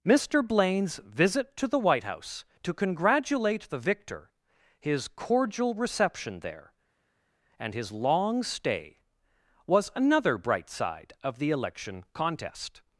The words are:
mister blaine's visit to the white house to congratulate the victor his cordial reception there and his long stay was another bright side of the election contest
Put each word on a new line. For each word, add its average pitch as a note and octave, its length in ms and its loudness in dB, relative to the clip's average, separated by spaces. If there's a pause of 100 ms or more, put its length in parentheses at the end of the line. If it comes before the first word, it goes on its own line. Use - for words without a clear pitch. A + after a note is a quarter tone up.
mister C#4+ 380 4
blaine's G3 640 0
visit E3 520 0
to C4+ 100 -2
the C#4+ 100 0
white D#3 280 2
house E2+ 380 -10 (200)
to F3 100 -2
congratulate G#3+ 960 0
the D3 80 -6
victor B2 540 -4 (480)
his D3 280 -2
cordial A#3+ 680 0
reception G3+ 640 -2
there D#2 340 -10 (840)
and A2+ 160 -6
his G#2+ 200 -6
long F3+ 500 0
stay D#2+ 540 -4 (680)
was G3 300 2
another C4 420 4
bright F#2+ 320 0
side E2 440 -6 (100)
of B2+ 160 -4
the D3 120 0
election G2 520 -4 (100)
contest - 680 -6 (200)